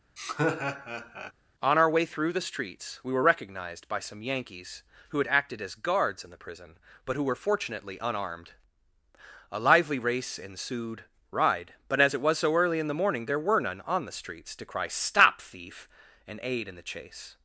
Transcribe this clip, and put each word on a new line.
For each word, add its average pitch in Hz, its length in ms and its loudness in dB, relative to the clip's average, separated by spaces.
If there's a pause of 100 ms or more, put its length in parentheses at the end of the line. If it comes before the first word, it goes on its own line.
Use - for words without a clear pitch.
(1600)
On 139 160 4
our 160 140 6
way 165 160 2
through 160 280 -2
the 180 80 0
streets - 640 -10
we 127 80 -4
were 131 120 2
recognized 95 640 0
by 104 100 -2
some 104 240 -8
Yankees 117 600 -8 (260)
who 147 100 -2
had 139 100 2
acted 131 340 0
as 95 120 -8
guards 139 480 0
in 90 80 -14
the 87 60 -16
prison, 85 440 -14 (280)
but 131 100 0
who 147 60 0
were 131 140 2
fortunately 110 640 -2
unarmed. 98 540 -4 (960)
A 107 80 -4
lively 147 400 6
race 120 400 -2
ensued; 110 640 -6 (260)
ride 101 440 0 (140)
but 135 120 2
as 139 120 8
it 135 80 0
was 156 200 4
so 160 180 2
early 170 240 4
in 156 80 0
the 151 60 0
morning 156 320 0
there 143 140 0
were 196 200 2
none 98 220 -2
on 170 240 -2
the 87 80 -10
streets - 420 -12
to - 100 -10
cry 90 220 -2
"stop - 540 4
thief!" - 480 -16 (360)
and 107 160 -10
aid 120 280 -4
in 92 60 -14
the 87 60 -14
chase. - 540 -12 (100)